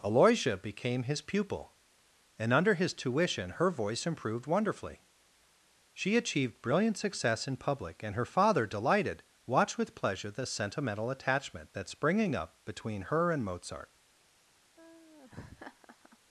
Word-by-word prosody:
Aloysia 215 - +6
became 125 +4 -4
his 150 +4 -2
pupil; 200 +6 -4 0.6
and 110 +2 0
under 175 +12 +7
his 185 -5 +1
tuition 135 - 0
her 180 - +6
voice 115 - -3
improved 120 -6 -4
wonderfully. 190 +7 -1 0.9
She 190 +5 0
achieved 150 - +1
brilliant 210 +4 +2
success 125 - 0
in 130 - -3
public, 140 +1 -5
and 105 -2 -7
her 120 - 0
father, 195 - +4
delighted, - - +1 0.2
watched 205 +2 +3
with 230 -2 -3
pleasure 100 +2 -3
the 130 +4 -6
sentimental 110 +1 -3
attachment 135 +1 -2
that - - -8
springing 190 +8 +2
up 80 - -6
between 105 -4 -8
her 165 - +2
and 140 -8 -1
Mozart. 90 -2 -9
140 Hz, 130 wpm, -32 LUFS, 115-185 Hz, 0.9 s, under